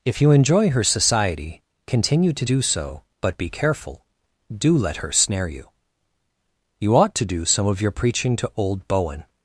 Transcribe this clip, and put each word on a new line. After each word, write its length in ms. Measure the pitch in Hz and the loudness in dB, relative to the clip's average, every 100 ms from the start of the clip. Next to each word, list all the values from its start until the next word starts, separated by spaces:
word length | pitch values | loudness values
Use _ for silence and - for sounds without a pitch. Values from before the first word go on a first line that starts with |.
If 180 | - - | -4 2
you 100 | 147 | 6
enjoy 380 | 143 135 180 214 | 6 6 4 2
her 120 | 123 | 2
society, 760 | 104 - - 113 101 80 78 - _ _ | 0 0 0 2 0 -4 -10 -14 _ _
continue 480 | - 120 - 151 180 | -2 -2 2 2 2
to 120 | 147 | 0
do 220 | 120 131 | -2 0
so, 420 | - - 71 67 _ _ | 0 -4 -6 -12 _ _
but 180 | 95 - | -6 -4
be 100 | 87 | -8
careful; 560 | - 151 147 - - _ _ _ _ _ | -2 -2 -2 -8 -16 _ _ _ _ _
do 260 | 107 151 165 | 0 2 2
let 220 | 92 - | 0 -4
her 140 | 78 | -4
snare 360 | - - 98 90 | -2 0 -2 -4
you." 220 | 67 - _ _ _ _ _ _ _ _ _ _ _ | -8 -16 _ _ _ _ _ _ _ _ _ _ _
"You 180 | 104 123 | 2 4
ought 180 | 196 | 4
to 100 | - | 0
do 200 | 95 87 | -4 -2
some 220 | 82 - 101 | -2 0 0
of 140 | 95 | 0
your 120 | 104 | -2
preaching 440 | - 120 - 127 117 | 0 -2 0 -2 -2
to 120 | - - | -4 -4
old 300 | 95 98 - | -4 -4 -2
Bowen. 360 | 95 85 73 - _ | -2 -2 -6 -16 _